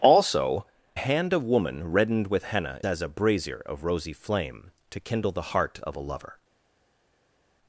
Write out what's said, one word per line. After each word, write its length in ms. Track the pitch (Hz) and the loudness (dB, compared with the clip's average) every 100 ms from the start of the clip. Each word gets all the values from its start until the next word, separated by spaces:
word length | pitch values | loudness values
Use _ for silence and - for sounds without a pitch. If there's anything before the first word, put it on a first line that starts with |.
Also 640 | 127 180 185 - 65 73 - _ _ | 10 8 6 0 0 -2 -6 _ _
hand 400 | - 131 151 180 | -8 -2 -2 0
of 100 | 175 | -2
woman 480 | 117 120 78 67 85 | 2 2 0 -4 0
reddened 360 | 90 110 113 98 | 2 2 0 4
with 180 | 98 | 2
henna 340 | - 104 73 67 | 4 -4 -4 -4
as 180 | 98 85 | -4 -2
a 60 | 80 | -4
brazier 540 | 73 107 101 73 60 - | 0 2 2 -2 -10 -10
of 180 | 71 | -6
rosy 280 | 82 87 80 | -2 -2 -4
flame 580 | 73 - 104 71 55 87 _ _ | -12 -4 -4 -4 -12 -20 _ _
to 100 | 101 | -16
kindle 320 | - 117 104 | -6 -2 -2
the 180 | 87 78 | -4 -4
heart 300 | 95 78 - | -2 -2 -6
of 140 | - 71 | -12 -8
a 40 | |
lover. 380 | 71 67 - - _ _ _ _ _ _ _ _ _ _ _ _ | -8 -10 -12 -20 _ _ _ _ _ _ _ _ _ _ _ _